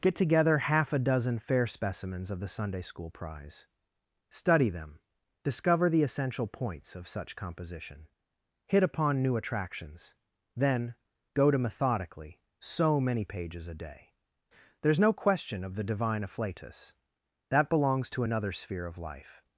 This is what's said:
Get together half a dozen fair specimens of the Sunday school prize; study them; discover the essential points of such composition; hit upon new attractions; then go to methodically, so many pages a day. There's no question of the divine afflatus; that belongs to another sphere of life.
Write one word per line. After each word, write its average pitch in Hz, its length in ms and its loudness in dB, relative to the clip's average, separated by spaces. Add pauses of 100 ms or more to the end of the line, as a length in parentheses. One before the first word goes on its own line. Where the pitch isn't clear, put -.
Get 185 140 2
together 160 420 6
half 151 360 2
a 143 60 2
dozen 123 380 2
fair 123 300 2
specimens 95 640 -4
of 92 80 -4
the 98 80 -4
Sunday 95 340 -4
school 85 300 -10
prize; 76 560 -12 (640)
study 156 360 4
them; 80 320 -8 (440)
discover 170 480 2
the 160 100 6
essential 131 460 0
points 90 480 -8
of 90 120 -10
such - 280 -8
composition; 82 720 -10 (580)
hit 196 160 4
upon 151 400 2
new 127 160 2
attractions; 90 800 -8 (400)
then 120 400 0 (400)
go 143 160 6
to 139 80 2
methodically, 107 840 -2 (160)
so 156 420 2
many 123 260 2
pages 85 420 -6
a 85 80 -8
day. 78 400 -14 (680)
There's 151 220 4
no 214 100 6
question 180 500 0
of 95 120 -6
the 101 140 -2
divine 107 340 0
afflatus; - 680 -8 (580)
that 143 180 2
belongs 135 400 2
to 127 140 -2
another 110 320 0
sphere 87 340 -6
of 85 120 -10
life. 73 440 -12 (140)